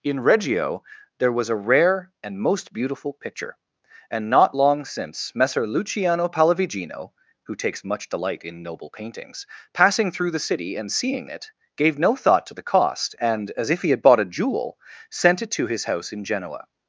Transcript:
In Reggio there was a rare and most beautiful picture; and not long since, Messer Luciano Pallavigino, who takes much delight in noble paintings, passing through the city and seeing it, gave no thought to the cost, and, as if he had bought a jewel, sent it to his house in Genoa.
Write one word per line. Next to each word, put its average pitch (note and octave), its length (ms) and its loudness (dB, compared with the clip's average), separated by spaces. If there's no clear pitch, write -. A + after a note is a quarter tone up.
In C#3+ 160 -2
Reggio A#2 640 2
there B2+ 120 4
was A#2 160 0
a G#2+ 160 -2
rare F3 480 2
and G2+ 180 -8
most - 320 -2
beautiful C3+ 400 -6
picture; - 420 -10
and A2 220 -4
not C#3 260 4
long C#3+ 300 2
since, - 500 -8
Messer B2 320 2
Luciano F3 640 0
Pallavigino, D#3 840 0
who G#2+ 120 -8
takes - 280 -4
much G2 240 -6
delight F2 340 -4
in E2+ 220 -12
noble E2 260 -12
paintings, - 560 -14
passing F#3+ 360 4
through F3 220 -4
the D#3 140 -4
city F#2+ 320 -4
and G#2 120 -8
seeing G#2+ 380 -4
it, - 240 -14
gave D3 240 0
no G#3 160 2
thought G2 300 2
to - 80 -16
the - 160 -12
cost, G#2 500 0
and, G#2+ 380 -2
as A#2+ 120 -4
if F3 120 0
he E3+ 80 0
had B2 120 2
bought A#2+ 200 8
a G2+ 40 2
jewel, F#2 520 -4
sent F3+ 320 2
it A3 100 -8
to B2 160 -2
his A2+ 160 -4
house F#2 300 -4
in G#2 100 -8
Genoa. F#2 420 -6